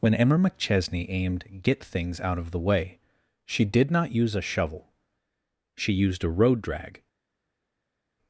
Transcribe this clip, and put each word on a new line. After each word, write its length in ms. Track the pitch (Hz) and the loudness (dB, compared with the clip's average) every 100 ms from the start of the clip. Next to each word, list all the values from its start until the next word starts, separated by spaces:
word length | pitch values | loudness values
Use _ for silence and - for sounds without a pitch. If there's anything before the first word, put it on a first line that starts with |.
When 140 | 113 | 2
Emma 240 | 110 120 160 | 4 4 4
McChesney 680 | 185 - - 98 - 87 85 | 2 -2 0 0 0 -6 -4
aimed 520 | 92 92 90 - 95 | -2 -2 -4 -8 -4
get 220 | 104 131 | -2 -2
things 380 | - 92 87 85 | -4 -6 -4 -4
out 180 | 92 87 | -4 -4
of 140 | 85 | -4
the 60 | 85 | -4
way 400 | 87 98 - - _ _ _ _ - | 0 0 -2 -12 _ _ _ _ -10
she 180 | - | -2
did 260 | 107 117 139 | 2 2 2
not 220 | 170 170 | 0 -2
use 240 | 117 117 101 | 0 0 -2
a 60 | |
shovel; 500 | - - 82 78 _ _ _ _ _ _ _ _ _ | -4 -4 -4 -6 _ _ _ _ _ _ _ _ _
she 200 | - - | -8 -2
used 280 | 95 98 90 | 2 2 0
a 60 | 85 | -2
road 320 | 85 120 120 | 4 4 4
drag. 420 | 95 76 - - _ _ _ _ _ _ _ _ _ _ _ _ | -2 -8 -10 -20 _ _ _ _ _ _ _ _ _ _ _ _